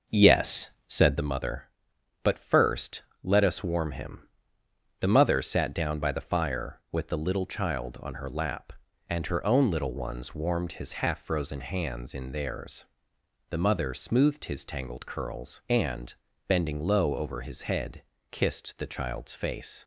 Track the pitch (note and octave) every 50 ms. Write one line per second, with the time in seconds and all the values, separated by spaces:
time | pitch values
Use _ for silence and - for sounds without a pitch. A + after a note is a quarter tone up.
0 | _ _ - G2+ G2+ F2+ C#2 - - - - - - - _ _ _ - - -
1 | E2 D2 C#2+ C#2+ D2+ C#2+ C2+ C2+ - A#1+ A#1+ C2+ - _ _ _ _ _ _ _
2 | _ _ _ _ _ G#2 - - - - - D#3 G2+ A1+ A1+ - - - - -
3 | - _ _ _ - F#2+ G2 G#2 G2 F#2 - - - F2 E2+ E2+ E2 D#2 C2+ A1+
4 | A1 - - - - _ _ _ _ _ _ _ _ _ _ _ _ _ _ _
5 | - F#2+ G#2 B2+ C#3+ A2 D2+ C2+ - - - F2+ D#2+ - C#2+ - D#2+ D2+ D2+ D2+
6 | D2 D2 C#2 - - _ - E2+ E2 D2 C2 A#1+ A1 - - _ _ _ - E2
7 | - - E2+ D2+ D#2 F2+ F#2 G2 F#2 - - - G2+ F2 D2+ B1+ B1 B1 B1+ -
8 | - C#2 C#2 - C#2 C2+ C2 D2+ D#2+ D2 A#1+ - - - - - _ _ _ _
9 | _ - F2 E2+ E2 - F2+ E2+ - G2+ A#2 C#3 C#3+ G#2+ E2+ D2+ C#2 C2+ A#1+ C2+
10 | B1 A#1 A#1+ B1 B1+ - - D2+ D#2 F2 F2 E2+ F2+ E2+ - - C#2+ - - -
11 | - E2+ D#2 - - - D#2+ D2+ C#2+ - D2+ C#2 C2 - G2 F#2 E2+ C#2 B1 A#1
12 | A#1+ - - C2 C2 C2 C2 D2+ C#2+ C2 A1 - - - - - - _ _ _
13 | _ _ _ _ _ _ _ _ _ _ D#2+ D#2+ F2+ G2+ G#2+ E2+ D2+ C2 B1+ -
14 | - - A2+ B2 C#3 D3 C#3+ - - - D2 C2 - - - C#2 C2 B1 B1 B1+
15 | - - - - C2 A1+ G#1 A1+ B1 - - - _ - A#2+ A#2 F2 C#2 A#1+ A#1
16 | A#1+ - - _ _ _ _ _ _ - F#2+ F2+ E2+ D2+ D2 D2 D2+ F#2 G#2 G2+
17 | F2 D2 C#2 B1 D2+ C2+ B1+ B1 A#1+ C2 C2 - - - G2 D#2 A#1+ A#1+ - -
18 | _ _ _ _ _ _ - - G#2 F2 - - - - - - D2+ C#2+ - -
19 | C2+ B1 A#1 A1 A#1 - - - - D#2 B1 G#1+ - - - - -